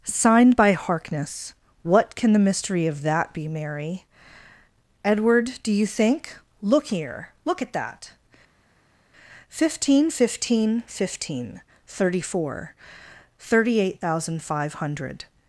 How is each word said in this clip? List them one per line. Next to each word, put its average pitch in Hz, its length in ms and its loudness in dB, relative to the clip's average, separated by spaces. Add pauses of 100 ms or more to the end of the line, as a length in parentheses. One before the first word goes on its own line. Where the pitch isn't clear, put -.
"Signed 240 540 6
by 202 180 6
Harkness. - 800 -6 (300)
What 196 320 2
can 220 180 2
the 214 60 4
mystery 190 480 0
of 147 160 -4
that 156 300 -2
be, 156 160 -10
Mary?" 151 560 -10 (1000)
"Edward, 233 600 2
do 214 100 -2
you 208 140 2
think" 226 500 0 (240)
"Look 247 260 2
here 165 420 -8 (160)
look 349 180 -4
at - 100 -10
that! - 380 -8 (1400)
Fifteen 302 640 2
fifteen 226 760 0
fifteen - 760 -8 (260)
thirty 185 340 -2
four. 156 520 -8 (680)
Thirty 226 400 2
eight 190 200 -2
thousand 160 420 -4
five 147 340 -6
hundred! 139 500 -8 (240)